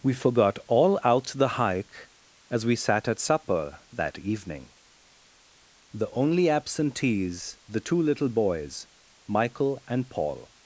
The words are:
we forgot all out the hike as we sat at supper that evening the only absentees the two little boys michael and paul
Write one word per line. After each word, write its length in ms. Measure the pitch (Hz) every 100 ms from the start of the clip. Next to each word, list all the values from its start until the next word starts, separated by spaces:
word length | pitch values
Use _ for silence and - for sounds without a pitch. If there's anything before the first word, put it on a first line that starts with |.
we 100 | 139
forgot 460 | 123 135 120 101 - -
all 320 | 117 180 196
out 300 | 120 127 127
the 140 | 135 135
hike 600 | - 113 92 - - - _ _ _ _
as 160 | 120
we 100 | 117
sat 320 | 117 - 107 120
at 120 | 110
supper 600 | - 156 - 87 73 - -
that 260 | - 76 78
evening 520 | 90 107 92 73 64 _ _ _ _ _ _ _ _ _ _ _ _
the 160 | 107 107
only 380 | 123 143 170 170
absentees 1080 | 151 - - 147 - 131 104 92 87 - - -
the 120 | 107
two 220 | - 170
little 280 | 156 143 139
boys 580 | 113 104 82 73 - - - _ _ -
michael 540 | 104 120 - 139 135 -
and 220 | 123 127
paul 420 | - 76 64 - -